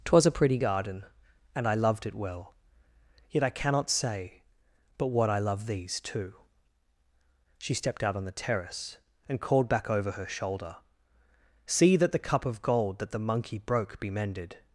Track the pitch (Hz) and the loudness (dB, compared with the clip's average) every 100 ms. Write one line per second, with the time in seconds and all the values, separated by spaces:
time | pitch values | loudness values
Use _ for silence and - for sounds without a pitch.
0 | - 170 160 - 143 127 117 95 98 95 | 8 6 6 4 2 4 0 0 -4 -10
1 | - - - _ _ - 117 107 113 107 | -14 -20 -20 _ _ -2 0 4 2 2
2 | 110 107 98 87 90 _ _ _ _ _ | -4 -6 -8 -8 -14 _ _ _ _ _
3 | _ _ _ 151 131 - 143 143 135 - | _ _ _ 0 0 0 0 2 0 -2
4 | 127 101 90 - _ _ _ _ _ - | -2 -4 -8 -16 _ _ _ _ _ -4
5 | 131 120 110 104 104 101 110 101 90 - | 0 2 4 2 0 -2 -4 -6 -6 -8
6 | - 117 95 - - _ _ _ _ _ | -6 -6 -6 -12 -20 _ _ _ _ _
7 | _ _ _ _ _ _ - 131 131 - | _ _ _ _ _ _ -4 -2 -2 -2
8 | 107 98 95 - - 104 85 - - - | -2 -2 -6 -6 -2 -2 -2 -10 -12 -14
9 | _ _ - 131 - 135 123 117 - 107 | _ _ -6 -6 2 2 4 0 0 -2
10 | 101 95 92 - 98 95 87 - _ _ | -2 -6 -8 -6 -4 -4 -8 -14 _ _
11 | _ _ _ _ _ _ - - 170 185 | _ _ _ _ _ _ -6 6 6 8
12 | 175 - - 143 135 113 - 120 104 95 | 4 2 0 0 0 -4 0 2 0 -4
13 | 104 110 110 113 - 107 - 120 101 - | -6 -4 0 -2 -2 -10 -2 -2 -2 -8
14 | 101 101 104 95 85 - _ | -6 -4 -4 -6 -10 -14 _